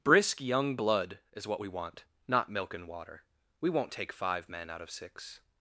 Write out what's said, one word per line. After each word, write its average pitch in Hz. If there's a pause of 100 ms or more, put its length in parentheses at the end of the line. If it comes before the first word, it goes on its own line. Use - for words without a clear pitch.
Brisk 170
young 135
blood 104 (120)
is -
what 104
we 101
want; 90 (200)
not 123
milk 98
and 87
water. 82 (340)
We 165
won't 151
take -
five 90
men 85
out 82
of 85
six. - (200)